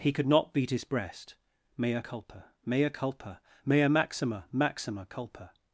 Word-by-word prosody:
He 145 -2 +3
could 145 -1 -1
not 155 +2 +5
beat 135 -3 +1
his 125 -2 -2
breast, - - -6 0.4
Mea 120 0 -1
culpa, 120 -2 -12 0.2
mea 140 +5 +2
culpa, 135 -9 -7 0.2
mea 145 +1 +5
maxima 140 - +1
maxima 120 -7 -2
culpa! 120 +3 -12
130 Hz, 145 wpm, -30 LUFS, 120-145 Hz, 0.4 s, not